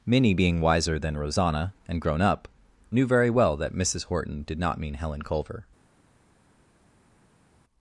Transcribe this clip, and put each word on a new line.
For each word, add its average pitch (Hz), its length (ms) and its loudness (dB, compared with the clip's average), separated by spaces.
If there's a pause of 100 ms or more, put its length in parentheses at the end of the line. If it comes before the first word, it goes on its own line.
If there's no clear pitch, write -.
Minnie 120 300 4
being 87 280 2
wiser 80 360 2
than 76 180 -4
Rosanna 78 580 -2 (140)
and 85 140 -4
grown 80 200 0
up, 92 260 0 (440)
knew 127 140 2
very 123 240 4
well 110 280 4
that 76 180 -4
Missus 87 280 -2
Horton 76 400 -4
did 78 160 -6
not 85 220 -2
mean 76 140 -6
Helen 73 300 -8
Culver. - 420 -6 (2250)